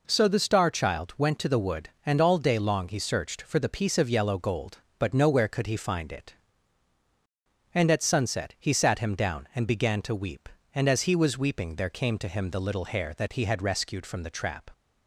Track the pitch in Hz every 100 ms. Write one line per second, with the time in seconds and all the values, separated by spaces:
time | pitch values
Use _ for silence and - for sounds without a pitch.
0 | - - 208 202 - 196 175 - 104 85
1 | 87 - 147 151 156 127 95 80 - _
2 | - 143 165 180 131 110 104 101 90 104
3 | - 113 78 - - 160 - - 196 -
4 | 127 117 104 95 104 85 67 - _ _
5 | 113 131 151 135 107 - 101 110 - 90
6 | 78 71 - _ _ _ _ _ _ _
7 | _ _ _ _ _ _ _ 170 165 160
8 | - 156 123 - - - - 127 143 104
9 | 110 98 101 73 67 127 113 110 117 104
10 | - 107 95 - - - _ 143 135 127
11 | - 175 156 131 139 - 85 85 92 -
12 | 123 110 98 104 95 95 95 98 87 101
13 | 78 - 104 - 107 107 98 92 - 98
14 | - 92 82 - 92 - - - _ _